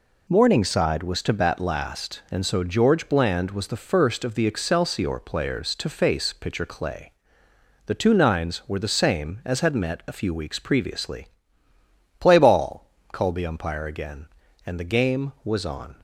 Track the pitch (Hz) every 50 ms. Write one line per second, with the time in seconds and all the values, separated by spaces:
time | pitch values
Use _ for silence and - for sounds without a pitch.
0 | _ _ _ _ _ _ 170 202 240 247 202 123 95 - - 98 - 80 80 78
1 | 90 87 90 - - - 117 101 104 85 - - 90 90 80 73 - - - -
2 | - - - - _ _ 90 90 90 - - 95 87 90 87 113 117 131 156 165
3 | - _ 143 139 127 104 90 87 90 92 101 101 95 - - - - - - 190
4 | 156 120 - - - 123 110 117 110 107 - - - - 180 170 175 170 - -
5 | 92 71 65 60 - - - 82 71 69 64 58 58 - - - - 160 - -
6 | 180 147 82 69 - - - _ - - - - 85 - - - 80 76 - -
7 | - - _ _ _ _ _ _ _ _ _ _ _ _ _ _ _ - - -
8 | - 220 233 190 156 120 98 85 82 85 - - - - 101 98 101 107 - -
9 | 180 156 98 78 73 78 90 113 - 123 127 - - 165 147 117 90 80 85 -
10 | - - - - - 95 82 80 78 78 - - _ - 147 127 95 - - -
11 | - - 69 60 - - _ _ _ _ _ _ _ _ _ _ _ _ _ _
12 | _ _ _ _ - 175 175 170 143 123 98 80 69 - - - _ _ _ _
13 | _ _ - - 104 92 85 90 87 82 80 78 - 82 78 76 78 78 76 85
14 | 78 73 73 73 76 - _ _ _ _ _ _ _ 92 87 85 87 85 110 120
15 | 127 131 131 135 139 139 - _ _ 107 110 101 - 80 69 64 62 57 67 -